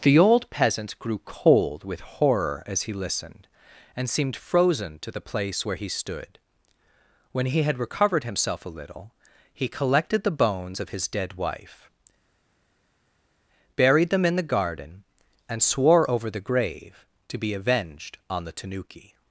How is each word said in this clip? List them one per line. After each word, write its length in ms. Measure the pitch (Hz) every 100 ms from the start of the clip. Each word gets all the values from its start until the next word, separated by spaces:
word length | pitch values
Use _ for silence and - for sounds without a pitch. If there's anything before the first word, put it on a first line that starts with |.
The 160 | 143 143
old 320 | 202 240 -
peasant 480 | - 127 110 107 -
grew 220 | 117 107
cold 580 | - - 165 123 80 76
with 160 | 95 90
horror 640 | - - 147 113 78 71
as 180 | - 104
he 100 | -
listened, 540 | 101 92 - 85 87 _ _ _ - -
and 140 | - 127
seemed 260 | - 135
frozen 640 | - - 175 180 135 92 82
to 120 | -
the 100 | -
place 460 | - 110 101 - 107
where 100 | 92
he 140 | 101
stood. 480 | - - 78 - _ _ _ _ _ _ _ _ _ _
When 140 | 127 131
he 180 | 156
had 140 | 151 127
recovered 460 | 117 - 202 175
himself 400 | 117 101 - 87
a 60 | 90
little, 420 | 80 73 - 104 _ _ _ _
he 160 | _ 127
collected 560 | - 135 139 - 214
the 140 | 208 151
bones 420 | 113 95 90 92
of 100 | 101
his 180 | 101 -
dead 260 | 104 92
wife, 560 | 90 85 - - - _ _ _ _ _ _ _ _ _ _ _ _ _ _ _ _ _ _ _ -
buried 320 | 127 147 170
them 160 | 190 175
in 100 | 180
the 60 |
garden, 600 | 160 110 90 80 71 92 _ _ _ _ -
and 160 | 113
swore 460 | - - 139 170 147
over 200 | 120 113
the 120 | 101
grave 640 | 98 127 101 73 - - _ _ _
to 80 | 113
be 160 | 107
avenged 640 | 101 101 123 87 76 - - _
on 140 | 90
the 80 | 85
Tanuki. 640 | - 98 95 - 85 - _ _